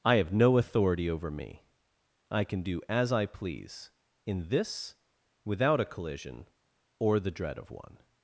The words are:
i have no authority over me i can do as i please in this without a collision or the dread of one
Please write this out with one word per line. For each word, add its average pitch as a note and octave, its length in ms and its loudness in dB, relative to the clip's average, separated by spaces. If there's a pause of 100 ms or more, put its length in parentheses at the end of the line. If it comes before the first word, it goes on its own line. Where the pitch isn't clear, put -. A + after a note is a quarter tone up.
i A#2+ 120 6
have F2+ 180 2
no B2 240 6
authority F#2 500 2
over E2 220 -2
me C#2+ 360 -10 (680)
i G#2+ 120 0
can F#2+ 200 -4
do F2 260 -2
as A#2+ 220 0
i G#2+ 160 2
please - 640 -10 (320)
in F#2 240 -4
this - 460 -4 (500)
without B2 360 2
a A2 40 2
collision C#2+ 640 -8 (520)
or G#2+ 220 4
the F#2+ 100 -2
dread D#2 280 -6
of - 120 -16
one - 280 -18 (260)